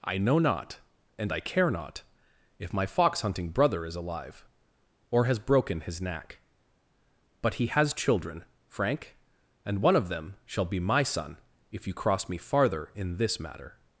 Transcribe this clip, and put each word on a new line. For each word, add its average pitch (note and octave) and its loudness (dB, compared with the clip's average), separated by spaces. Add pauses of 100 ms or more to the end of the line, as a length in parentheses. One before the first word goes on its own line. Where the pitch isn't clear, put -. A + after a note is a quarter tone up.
I F#2+ -2
know A#2 4
not, A2 0 (380)
and G#2+ -2
I D#2+ -2
care F#3 0
not, E2+ -6 (540)
if - -8
my G2 2
fox - 2
hunting F#2 -2
brother G2+ 2
is E2 -8
alive, E2+ -8 (640)
or A#2+ 4
has A#2+ 2
broken - 2
his E2+ -8
knack; F2 -6 (1000)
but A2+ 0
he A#2+ 0
has D3 2
children, E2+ -2 (220)
Frank, - -4 (480)
and G2+ -2
one F3 4
of G#2 2
them E2+ -8
shall G2+ -2
be F2+ -2
my A2 2
son D2+ -6 (340)
if G2 -10
you F#2+ -6
cross - 0
me F2+ -4
farther G#2+ 2
in F#2 -4
this G#2+ 0
matter." C#2 -12 (180)